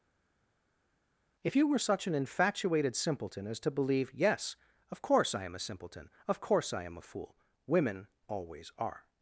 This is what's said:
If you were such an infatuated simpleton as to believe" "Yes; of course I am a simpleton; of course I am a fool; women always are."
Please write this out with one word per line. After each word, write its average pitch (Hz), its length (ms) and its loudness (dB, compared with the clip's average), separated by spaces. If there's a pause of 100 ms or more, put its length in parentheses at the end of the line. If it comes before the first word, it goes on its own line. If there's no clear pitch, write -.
(1400)
If 160 120 0
you 294 120 8
were 285 100 4
such - 280 0
an 180 80 0
infatuated 151 800 2
simpleton 107 500 -2
as 110 140 -6
to 156 100 0
believe" 135 440 2
"Yes; 151 420 0 (340)
of - 120 -10
course - 320 4
I 98 100 -4
am 90 120 -8
a 90 40 -10
simpleton; - 500 -10 (160)
of - 140 -2
course - 340 2
I 92 100 -4
am 85 140 -10
a 82 40 -14
fool; - 340 -12 (300)
women 117 420 0 (200)
always 85 500 -8
are." - 300 -6 (140)